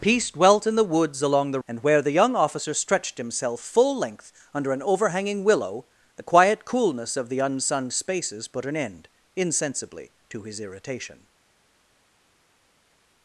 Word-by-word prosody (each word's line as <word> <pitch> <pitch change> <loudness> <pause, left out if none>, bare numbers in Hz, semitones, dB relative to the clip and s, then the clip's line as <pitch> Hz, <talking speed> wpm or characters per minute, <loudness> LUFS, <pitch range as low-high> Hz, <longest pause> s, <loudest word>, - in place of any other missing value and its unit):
Peace 225 +4 +2
dwelt 195 +6 +6
in 220 0 0
the 220 -3 +3
woods 155 -3 0
along 140 -1 +2
the 135 - -2
and 115 -1 -10
where 150 0 +4
the 145 0 -1
young 215 - +4
officer 150 0 -1
stretched 195 +5 -1
himself 120 -2 -5
full 265 +4 +2
length 110 - -8 0.2
under 140 -2 -3
an 135 0 -3
overhanging 200 0 -1
willow, 215 -1 +1 0.3
the - - -15
quiet 185 +5 +5
coolness 120 - -1
of 125 -1 -5
the 130 0 -3
unsunned 135 -1 -1
spaces 150 - -4
put 130 -1 -8
an 145 +3 -5
end, 95 - -7 0.3
insensibly, 160 -6 -3 0.2
to 115 - -12
his 110 0 -11
irritation. 105 +5 -12
145 Hz, 155 wpm, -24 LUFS, 130-195 Hz, 0.3 s, dwelt